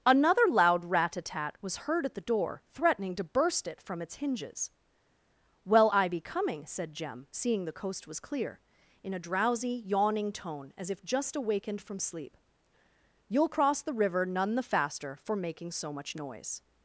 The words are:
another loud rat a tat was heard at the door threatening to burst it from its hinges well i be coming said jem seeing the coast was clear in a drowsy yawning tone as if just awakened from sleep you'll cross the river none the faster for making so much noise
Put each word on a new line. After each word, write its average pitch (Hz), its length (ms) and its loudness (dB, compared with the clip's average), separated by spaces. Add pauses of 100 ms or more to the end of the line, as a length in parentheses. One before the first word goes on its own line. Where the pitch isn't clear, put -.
another 302 440 6
loud 175 360 6
rat 170 300 2
a 180 60 -4
tat 151 400 -6
was - 240 -8
heard 320 200 0
at 262 100 -4
the 190 60 -6
door 202 420 0 (100)
threatening 196 420 0
to 190 80 -4
burst 311 440 0
it 160 120 -8
from 170 220 -6
its 165 140 -10
hinges 254 560 -4 (920)
well 220 280 6
i 196 160 4
be 175 140 -2
coming 226 460 -4
said 160 260 -8
jem 143 400 -8
seeing 214 320 -2
the 160 80 -6
coast - 340 -8
was 156 140 -10
clear 196 400 -6 (420)
in 190 100 -6
a 185 60 -4
drowsy 226 680 -2
yawning 208 460 2
tone 143 460 -10
as 180 120 -8
if 190 140 -6
just - 320 -4
awakened 208 460 -2
from 196 180 -10
sleep - 380 -10 (920)
you'll 294 220 2
cross 285 340 2
the 311 100 -4
river 185 320 2
none 190 300 0
the 247 80 0
faster 147 540 -2
for - 180 -6
making 170 380 -6
so 151 200 -8
much 143 220 -10
noise 135 480 -10 (220)